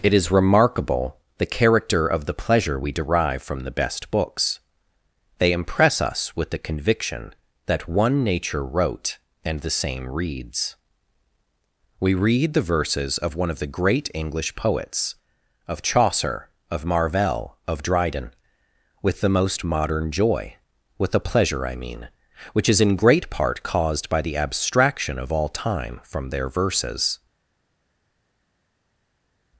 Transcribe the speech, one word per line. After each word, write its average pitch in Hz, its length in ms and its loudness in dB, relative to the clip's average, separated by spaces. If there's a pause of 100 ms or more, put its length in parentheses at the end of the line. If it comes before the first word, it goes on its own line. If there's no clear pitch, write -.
It 101 120 6
is 87 160 4
remarkable, 95 840 4 (200)
the - 80 0
character 110 600 2
of 76 180 0
the 78 80 -4
pleasure 90 460 0
we 71 120 -4
derive 76 520 0
from 71 160 -6
the 65 120 -6
best - 380 -4
books. - 500 -2 (800)
They 90 140 4
impress 87 500 2
us - 340 -4
with 82 140 -2
the 80 80 -4
conviction, 76 760 -4 (340)
that 82 200 -2
one 117 360 2
nature 85 420 -2
wrote 73 540 -2 (260)
and 78 160 -4
the 78 80 -6
same 65 400 -4
reads. 67 680 -6 (1200)
We 95 160 2
read 120 400 2
the 147 80 2
verses 73 560 0
of 80 160 -4
one 87 160 -2
of 76 80 -6
the 76 80 -4
great 90 480 0
English 78 400 -4
poets, - 600 -2 (520)
of 80 160 -8
Chaucer, 95 640 0 (220)
of 82 120 -4
Marvell, 82 760 0 (100)
of 80 160 -4
Dryden, 82 480 0 (720)
with 95 180 0
the 104 80 4
most 95 360 2
modern 78 480 0
joy, 107 440 0 (420)
with 92 160 -2
a 107 60 2
pleasure, 76 460 0
I 64 100 -6
mean, 58 320 -10 (460)
which 110 160 2
is 104 100 4
in 104 160 6
great 120 320 4
part - 340 -2
caused 80 460 -2
by 80 140 0
the 76 160 -4
abstraction 76 840 0
of 65 120 -6
all 78 180 0
time 64 540 -6
from 67 260 -6
their 65 180 -4
verses. 90 720 -2 (2500)